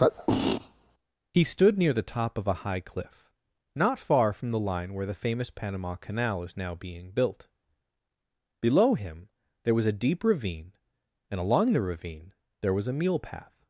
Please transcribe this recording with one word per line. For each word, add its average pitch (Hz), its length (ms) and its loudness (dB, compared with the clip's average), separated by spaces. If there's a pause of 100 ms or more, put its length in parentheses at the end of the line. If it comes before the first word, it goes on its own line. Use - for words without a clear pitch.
(1300)
He 175 120 4
stood 202 340 4
near 170 160 4
the 113 80 2
top 117 360 -4
of 101 100 -2
a 95 180 -2
high 95 140 -2
cliff, - 520 -10 (440)
not 214 240 2
far 120 340 4
from 120 180 -6
the 113 80 0
line 95 360 -2
where 98 120 -4
the 98 80 -6
famous 120 360 -4
Panama 95 440 -6
Canal 104 480 -4
is 87 140 -10
now 90 180 -6
being 87 360 -12
built. 113 360 -2 (1120)
Below 185 340 4
him 90 340 -8 (340)
there 117 120 2
was 113 120 2
a 110 60 2
deep 123 320 -2
ravine, 98 480 -2 (580)
and 98 80 -4
along 131 340 2
the 143 100 2
ravine 85 520 -8 (260)
there 95 140 0
was 104 140 -2
a 127 40 -4
mule 170 280 0
path. - 320 -14 (160)